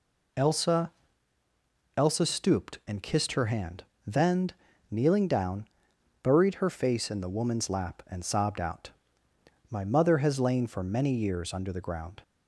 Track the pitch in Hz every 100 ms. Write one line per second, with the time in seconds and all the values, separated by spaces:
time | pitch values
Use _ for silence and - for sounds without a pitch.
0 | _ _ _ - 147 156 - 165 165 _
1 | _ _ _ _ _ _ _ _ _ -
2 | 151 - 165 - 202 117 - - - 101
3 | - 156 - - 110 110 87 90 - _
4 | - 117 175 180 180 - _ _ _ 104
5 | 139 202 190 127 92 98 107 _ _ _
6 | _ _ 127 151 196 185 185 - 127 117
7 | - 104 92 101 120 117 - 95 87 -
8 | - 92 - 107 104 101 85 85 - _
9 | _ _ _ _ _ _ _ 107 98 139
10 | 170 156 147 135 123 127 117 - 92 113
11 | 143 123 104 87 85 92 95 92 87 82
12 | 82 98 _ _